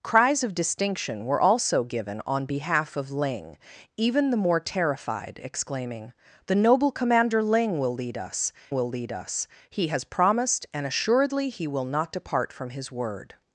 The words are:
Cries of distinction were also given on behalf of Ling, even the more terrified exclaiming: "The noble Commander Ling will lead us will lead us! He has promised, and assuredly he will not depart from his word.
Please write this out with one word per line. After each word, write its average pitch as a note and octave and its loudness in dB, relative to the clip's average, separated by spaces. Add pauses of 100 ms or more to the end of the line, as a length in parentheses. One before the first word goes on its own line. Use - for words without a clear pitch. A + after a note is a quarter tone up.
Cries B3+ 6
of G3+ -4
distinction E3 -4
were C3 2
also F3+ 4
given A2 -6
on C3+ -2
behalf D3+ -2
of C#3 -6
Ling, B2 -4 (400)
even B3+ 2
the A#3+ 2
more F3 4
terrified C#3 -2
exclaiming: B2 -6 (340)
"The F#3+ 2
noble B3 6
Commander A#3 2
Ling G#3+ 2
will B2+ 2
lead B2 -6
us - -4 (220)
will B2+ 0
lead A#2+ -6
us! - -6 (220)
He F3+ -2
has D3+ -2
promised, G#3+ 2
and C#3+ -4
assuredly C4+ 0
he E3+ -6
will C#3 -2
not D3 -2
depart - -2
from B2+ -8
his C3 -10
word. A#2 -6 (180)